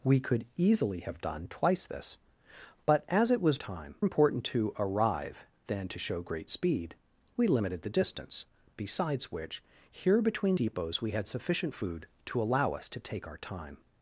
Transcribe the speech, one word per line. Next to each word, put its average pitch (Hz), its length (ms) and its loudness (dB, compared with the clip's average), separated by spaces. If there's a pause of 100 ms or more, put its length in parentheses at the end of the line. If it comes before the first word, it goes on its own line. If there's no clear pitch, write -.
We 135 160 6
could 120 280 0 (100)
easily 143 440 2
have - 200 -8
done 80 260 -4
twice - 380 2
this, - 320 -8 (720)
but 151 200 4
as 220 220 4
it 247 100 4
was 156 220 4
time 85 440 -10
important 151 460 4
to 110 320 0
arrive 95 720 0 (180)
than 98 220 -4
to 92 120 -8
show 87 220 -4
great 80 280 -6
speed, 104 440 0 (420)
we 240 120 2
limited 101 340 2
the 104 80 -6
distance; - 560 -2 (300)
besides 143 560 -2
which, 80 320 -8 (260)
here 202 300 4
between 208 380 2
depots 90 440 -2
we 110 80 -2
had 104 180 -2
sufficient - 460 -2
food 85 320 -6 (200)
to 120 160 -2
allow 120 300 2
us - 180 -8
to 117 100 -10
take - 280 -8
our 78 100 -14
time. 78 400 -10 (240)